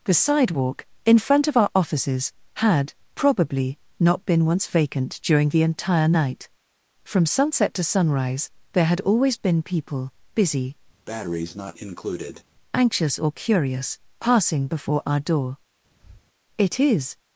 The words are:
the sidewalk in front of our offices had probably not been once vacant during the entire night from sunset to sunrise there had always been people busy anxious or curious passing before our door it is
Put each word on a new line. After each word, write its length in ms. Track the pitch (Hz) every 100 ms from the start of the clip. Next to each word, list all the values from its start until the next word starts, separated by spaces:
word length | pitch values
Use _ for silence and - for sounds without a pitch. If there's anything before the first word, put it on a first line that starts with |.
the 100 | -
sidewalk 720 | 175 - 294 247 151 127 - - -
in 140 | - 233
front 280 | - 285 294
of 80 |
our 140 | 247 208
offices 580 | 190 170 143 - 131 - - -
had 400 | - 226 156 139 _ _
probably 640 | - 285 240 156 135 131 143 - _
not 260 | 170 175
been 220 | - 165 160
once 180 | 175
vacant 540 | - 170 147 139 131 -
during 280 | - 151 151
the 120 | 160
entire 460 | 160 160 - 170 156
night 420 | 170 139 123 - _ _ _ _ _
from 240 | - 190 170
sunset 480 | - 302 - 214
to 80 | -
sunrise 680 | 170 196 165 139 127 131 - - -
there 160 | 185 165
had 100 | 170
always 360 | - 226 269 240
been 240 | 190 165
people 500 | - 175 - 135 131 _ -
busy 420 | - 185 139 127 - - _ - 113 95 85 85 98 98 - 101 87 104 87 73 71 _ _ _
anxious 460 | 247 247 - 151 -
or 140 | 160
curious 680 | - - 202 139 131 131 - - _
passing 460 | 233 240 - 143 135
before 360 | 160 - 147
our 140 | - 147
door 380 | 147 156 127 135 _ _ _ _ - - _ _ _ -
it 220 | 196 -
is 360 | 285 190 131 - _